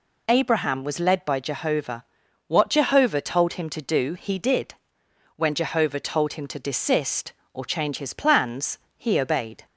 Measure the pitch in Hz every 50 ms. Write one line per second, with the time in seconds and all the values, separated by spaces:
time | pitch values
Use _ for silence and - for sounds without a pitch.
0 | _ _ _ _ _ - 240 254 262 - 233 185 151 151 135 135 131 147 143 160
1 | 175 180 190 185 _ - 139 135 131 - 143 - - 160 151 151 143 - 120 117
2 | _ _ _ _ _ _ _ _ _ _ 160 185 214 202 - - - - 269 277
3 | 262 214 156 143 - - - 180 175 170 - - 165 156 - 160 139 - 160 143
4 | 127 135 175 - - - 196 185 - 254 269 165 117 - - _ _ _ _ _
5 | _ _ _ _ _ _ _ - 160 151 151 - 160 - - 165 156 143 131 143
6 | - - - 160 151 147 - - 143 139 - 139 - 143 139 - - - 262 160
7 | 139 - - - - - _ _ _ _ _ 131 135 - - 165 151 147 139 -
8 | 143 123 - - - 302 294 208 135 120 117 131 - - - _ _ _ _ _
9 | - 233 202 147 135 127 156 135 117 113 110 - - _ _